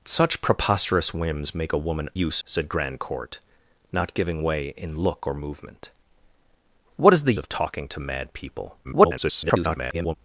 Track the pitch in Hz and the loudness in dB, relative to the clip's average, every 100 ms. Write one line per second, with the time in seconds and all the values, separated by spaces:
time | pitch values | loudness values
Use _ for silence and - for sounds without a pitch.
0 | - - 165 - - - - 101 - 92 | 0 4 4 2 2 2 4 2 4 2
1 | - 82 82 76 73 82 80 76 78 78 | 2 -2 -2 -2 -4 -4 -2 -2 0 -4
2 | 76 92 82 - - - 76 82 69 67 | -4 -2 0 0 0 -4 -2 -2 -2 -6
3 | - 65 60 - _ _ _ _ _ 92 | -6 -6 -8 -12 _ _ _ _ _ -2
4 | 87 - 87 80 80 78 69 - 85 78 | 0 0 -2 0 0 0 -4 -8 -8 0
5 | 90 - - 71 73 71 - - - _ | 0 0 -6 -4 -6 -10 -14 -16 -18 _
6 | _ _ _ _ _ _ _ _ _ - | _ _ _ _ _ _ _ _ _ 6
7 | 175 175 143 98 - - 80 - 69 - | 8 8 6 2 -2 -2 -2 -2 -6 -6
8 | 69 65 - - - - 50 - - - | -4 -4 -6 -10 -10 -10 -12 -12 -4 0
9 | 208 - 78 - 78 95 82 76 64 85 | 0 0 -2 -2 0 2 2 -2 -4 -2
10 | 87 78 | -4 -2